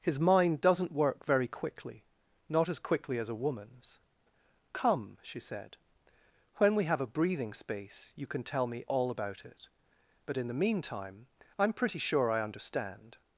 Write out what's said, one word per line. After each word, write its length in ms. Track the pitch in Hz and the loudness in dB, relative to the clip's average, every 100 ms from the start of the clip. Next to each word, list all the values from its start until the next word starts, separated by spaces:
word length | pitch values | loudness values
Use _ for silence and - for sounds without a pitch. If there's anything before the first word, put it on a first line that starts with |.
His 180 | - 139 | 0 2
mind 400 | 170 190 175 151 | 6 8 6 4
doesn't 320 | 180 180 180 | 4 4 0
work 340 | 147 147 - | 2 2 2
very 220 | - 135 123 | 2 2 2
quickly, 560 | - 156 - - 113 _ _ _ _ _ | -4 -8 -8 -14 -14 _ _ _ _ _
not 180 | 156 165 | 0 0
as 120 | 156 | -2
quickly 380 | - 160 - 123 | 0 -2 0 -4
as 120 | 113 | -2
a 60 | |
woman's. 640 | 113 139 120 107 123 - - _ _ _ _ _ _ _ | -2 -4 -4 -12 -16 -16 -16 _ _ _ _ _ _ _
Come," 440 | - 247 160 101 101 | 0 2 2 -2 -14
she 180 | - 120 | -14 -12
said. 380 | - 107 101 - _ _ _ _ _ _ _ - | -8 -8 -10 -20 _ _ _ _ _ _ _ 4
"When 180 | 208 | 4
we 80 | 214 | 4
have 160 | 160 151 | 0 0
a 80 | 127 | 0
breathing 460 | 151 180 170 113 | 0 0 0 -4
space 580 | - - 104 98 - - | -6 -8 -8 -8 -12 -14
you 120 | - 135 | -12 -8
can 160 | 135 | -6
tell 240 | 120 139 123 | -4 -2 -2
me 160 | 117 - | -4 -2
all 240 | 131 127 | 0 0
about 340 | 120 101 101 | -2 -6 -8
it. 240 | - - - _ _ _ _ _ | -16 -20 -20 _ _ _ _ _
But 120 | - 135 | -6 -4
in 100 | 120 | -2
the 60 | |
meantime 720 | 123 202 214 - 110 95 98 123 _ - - | 0 0 0 -4 -8 -8 -14 -20 _ -18 0
I'm 140 | 208 | 0
pretty 260 | - 240 147 | 2 -2 -2
sure 320 | - 151 120 | 0 2 4
I 100 | 113 | 2
understand." 800 | 107 104 - 143 101 95 110 - _ | -2 -6 -6 -4 -6 -10 -20 -20 _